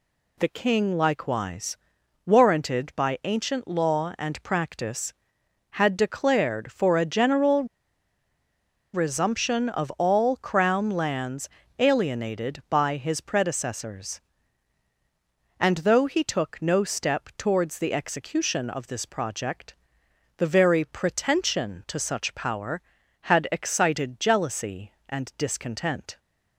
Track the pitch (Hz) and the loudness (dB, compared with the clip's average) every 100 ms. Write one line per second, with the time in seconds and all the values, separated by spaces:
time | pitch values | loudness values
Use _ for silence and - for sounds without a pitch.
0 | _ _ _ _ 170 - 254 220 208 175 | _ _ _ _ -4 -2 0 0 0 2
1 | 156 151 - 120 95 85 - - _ _ | 2 0 -2 -2 -2 -6 -10 -12 _ _
2 | _ _ - 226 240 160 156 127 143 - | _ _ 4 6 8 4 0 -4 -4 -2
3 | 135 135 185 214 - 262 - 170 165 151 | -2 -2 -2 -2 -2 -6 -2 0 2 2
4 | 165 - 151 151 - 180 160 - 113 120 | -2 -6 -6 -6 -2 -2 -2 -6 -8 -6
5 | - _ _ _ _ _ _ - 202 190 | -10 _ _ _ _ _ _ 2 2 4
6 | 214 - 269 254 139 110 127 - 190 165 | -2 0 2 2 2 -2 -8 0 2 4
7 | 165 214 254 277 285 285 254 _ _ _ | 2 2 2 4 4 2 0 _ _ _
8 | _ _ _ _ _ _ _ _ _ 185 | _ _ _ _ _ _ _ _ _ -2
9 | 156 139 185 226 - 233 240 - 147 - | -2 0 0 0 -2 0 -2 -2 -6 -2
10 | 175 202 240 269 - 202 185 190 214 185 | 2 4 2 -2 0 2 4 2 0 -2
11 | 156 135 127 135 - _ _ - 262 269 | -2 -2 -4 -8 -12 _ _ 0 2 4
12 | 165 120 113 110 120 147 _ 151 143 143 | 0 -2 -4 -4 -6 -8 _ 2 2 0
13 | 143 156 - 202 180 - 131 110 113 98 | -4 -4 -2 0 0 -2 -6 -8 -12 -12
14 | 101 - _ _ _ _ _ _ _ _ | -12 -14 _ _ _ _ _ _ _ _
15 | _ _ _ _ _ _ 185 170 180 233 | _ _ _ _ _ _ 2 2 4 4
16 | 277 330 302 196 156 - 160 185 202 - | 4 -2 -2 -2 -2 -2 2 2 0 -2
17 | 151 143 - - 214 196 170 - 165 143 | -2 -2 -6 -4 0 2 0 -4 -2 -2
18 | - 143 - 311 - 147 120 131 - 120 | -4 -12 -4 -4 -2 -4 -4 -8 -8 -10
19 | - - 117 107 127 - - _ _ _ | -8 -6 -6 -4 -6 -8 -14 _ _ _
20 | _ _ _ _ 165 185 180 170 156 - | _ _ _ _ 2 6 6 4 0 -2
21 | 180 - - 320 - 180 113 90 - 151 | -4 -2 0 0 2 -2 -4 -8 -10 -6
22 | - 135 - - 127 107 104 165 _ _ | -4 -4 -6 -4 -4 -4 -6 -8 _ _
23 | _ _ - 170 151 160 - - 175 151 | _ _ 4 4 4 -6 -4 0 2 2
24 | 131 127 220 220 156 - 107 92 104 _ | -4 -2 2 2 0 -6 -8 -10 -14 _
25 | - 135 127 - 143 - 127 113 170 135 | -10 -8 -8 -6 -6 -4 -8 -4 -4 -4
26 | - - _ _ _ | -8 -20 _ _ _